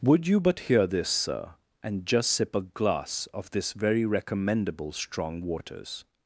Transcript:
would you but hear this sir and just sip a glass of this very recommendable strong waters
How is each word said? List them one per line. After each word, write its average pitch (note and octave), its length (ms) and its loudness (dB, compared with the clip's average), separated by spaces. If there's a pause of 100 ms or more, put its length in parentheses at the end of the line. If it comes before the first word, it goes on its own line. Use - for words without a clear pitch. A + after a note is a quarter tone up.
would D#3+ 220 6
you G3+ 140 4
but F3 220 2
hear A2 260 4
this F2 240 -2
sir A1 420 -4 (300)
and G2 240 -4
just A#2 240 2
sip - 280 -2
a G#2 60 2
glass F#2 720 -2
of G2 160 -10
this - 240 -2
very A2 320 0
recommendable G2 880 -2
strong E2 500 -6
waters - 640 -8 (200)